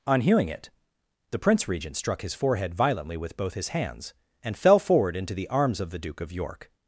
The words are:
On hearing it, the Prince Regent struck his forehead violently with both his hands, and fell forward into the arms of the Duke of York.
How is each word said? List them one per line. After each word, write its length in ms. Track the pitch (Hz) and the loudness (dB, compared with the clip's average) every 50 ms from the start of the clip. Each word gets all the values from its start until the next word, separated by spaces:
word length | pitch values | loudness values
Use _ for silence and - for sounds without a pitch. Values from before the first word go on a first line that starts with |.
| _ | _
On 140 | 135 135 131 | 2 2 4
hearing 280 | 120 160 220 214 110 80 | 6 6 4 4 4 0
it, 200 | 76 - - - _ _ _ _ _ _ _ _ _ _ _ _ | -4 -10 -12 -20 _ _ _ _ _ _ _ _ _ _ _ _
the 80 | - 113 | -8 0
Prince 280 | - 196 220 208 - | 4 4 4 4 2
Regent 280 | - 92 80 80 78 69 | -2 -4 -4 -4 -6 -8
struck 260 | - - - 98 - | -4 -2 -2 -4 -2
his 120 | - 87 - | -4 -10 -4
forehead 400 | - 139 135 123 95 98 87 85 | -2 0 0 2 0 -2 -4 0
violently 440 | 90 120 143 127 87 73 78 82 | 2 2 2 2 -2 -4 -6 -6
with 200 | 82 82 82 - | -6 -6 -6 -6
both 180 | - 98 92 - | -4 -6 -4 -4
his 160 | 98 90 - | -6 -8 -4
hands, 440 | - 170 123 73 60 58 - - _ _ _ _ _ _ - | -4 -4 -4 -4 -8 -12 -16 -18 _ _ _ _ _ _ -8
and 140 | 117 101 | -8 -8
fell 220 | - - 180 202 196 | 2 6 6 6 6
forward 380 | - - 185 147 101 90 82 | 6 4 4 4 4 2 -2
into 180 | 92 95 87 101 | -4 -6 -4 -6
the 140 | 90 92 - | -6 -6 -2
arms 320 | 127 135 147 131 104 - | 0 0 0 0 0 -2
of 100 | 98 85 | -4 -6
the 80 | 90 85 | -6 -8
Duke 220 | 80 80 71 - | -8 -8 -8 -8
of 100 | 85 80 | -10 -8
York. 400 | 90 87 85 69 64 - - _ _ _ _ | -6 -8 -8 -8 -8 -16 -20 _ _ _ _